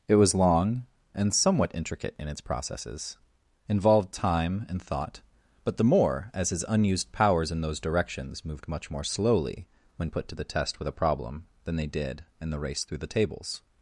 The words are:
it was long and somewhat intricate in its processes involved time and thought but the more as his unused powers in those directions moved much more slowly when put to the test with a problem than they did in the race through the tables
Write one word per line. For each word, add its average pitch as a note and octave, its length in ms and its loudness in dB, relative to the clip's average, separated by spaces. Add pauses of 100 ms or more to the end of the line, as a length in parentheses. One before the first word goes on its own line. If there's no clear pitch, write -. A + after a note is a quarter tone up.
it A2 80 6
was G#2 180 8
long F#2+ 540 4 (260)
and G2+ 180 0
somewhat E3+ 440 2
intricate - 420 -6
in D2+ 100 -8
its D2 140 -8
processes - 760 -8 (520)
involved G#2 420 4
time F2+ 560 0
and F#2 140 -6
thought - 400 -6 (440)
but F2+ 100 0
the - 80 2
more A2 500 4
as F#2 180 -2
his E2+ 180 -4
unused G#2 420 2
powers E2+ 400 4
in E2 80 -2
those D#2 220 -2
directions D#2 640 -2
moved D2+ 240 -8
much - 200 -8
more D2 140 -6
slowly G2 640 0 (300)
when E2 120 -2
put - 180 -6
to - 80 -12
the D2 80 -6
test - 340 -4
with D2 100 -6
a D2 40 -2
problem D2 560 -2 (160)
than E2+ 140 -4
they D#2 100 -2
did D2 360 -6 (160)
in D#2+ 120 -6
the D2+ 80 -4
race C#2+ 240 -6
through C#2+ 160 -8
the - 80 -6
tables - 560 -4 (180)